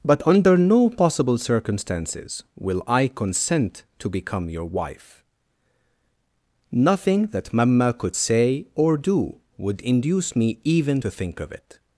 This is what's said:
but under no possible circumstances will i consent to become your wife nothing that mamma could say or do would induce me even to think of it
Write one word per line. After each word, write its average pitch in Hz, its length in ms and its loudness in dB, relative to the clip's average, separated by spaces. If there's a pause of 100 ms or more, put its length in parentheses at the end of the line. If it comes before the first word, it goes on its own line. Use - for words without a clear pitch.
but 147 240 2
under 185 300 6
no 220 320 4
possible 147 480 0
circumstances - 1040 -4 (120)
will 92 320 -4
i 127 200 0
consent 113 760 -4 (160)
to 107 100 -6
become 92 400 -6
your 82 160 -8
wife 85 580 -8 (1500)
nothing 190 560 2
that - 260 -8
mamma 123 400 2
could - 240 -6
say 123 500 0 (100)
or 156 220 2
do 143 400 -2 (200)
would 101 240 -4
induce 139 540 0
me 113 280 0
even 143 380 2
to 107 140 -4
think 87 280 -8
of 82 120 -8
it - 260 -20 (200)